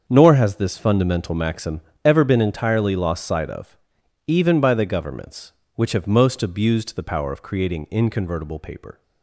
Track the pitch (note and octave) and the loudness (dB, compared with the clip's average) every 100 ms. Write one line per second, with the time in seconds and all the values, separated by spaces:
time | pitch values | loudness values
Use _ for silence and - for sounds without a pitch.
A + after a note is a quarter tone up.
0 | _ B2+ E3 C#3+ G#2+ - F#2+ - A2+ G2+ | _ 6 8 6 2 0 -6 -2 0 2
1 | F2+ F2 - E2 D#2+ D#2+ E2+ D#2 _ _ | 2 0 -2 -4 -4 -4 -8 -8 _ _
2 | D3+ D#3 C3+ B2 G#2+ - A#2 A2 G#2 F#2 | 2 4 4 2 2 -2 -2 0 0 -2
3 | F2 F2 - F2 D2 - - _ _ _ | -2 -4 -4 -4 -4 -10 -14 _ _ _
4 | _ _ - E3+ E3+ E3 C3+ A#2 G2 F2+ | _ _ -2 0 2 2 2 2 0 -4
5 | D2+ B1 G1+ - - _ _ - A2+ G#2 | -6 -12 -14 -18 -20 _ _ -4 -2 -2
6 | F#2 A2 C3 - G2+ F#2 A2 A2+ - - | 2 4 4 0 -6 0 0 0 -4 -10
7 | D#2+ D#2+ C#2+ C#2 - G2 F#2 E2+ D2 G#2+ | -6 -6 -6 -8 -8 -4 -4 -4 -4 -2
8 | A2+ A2+ F2+ E2+ D2+ D#2 - - - - | 0 -2 -4 -6 -8 -10 -12 -16 -18 -20
9 | _ _ | _ _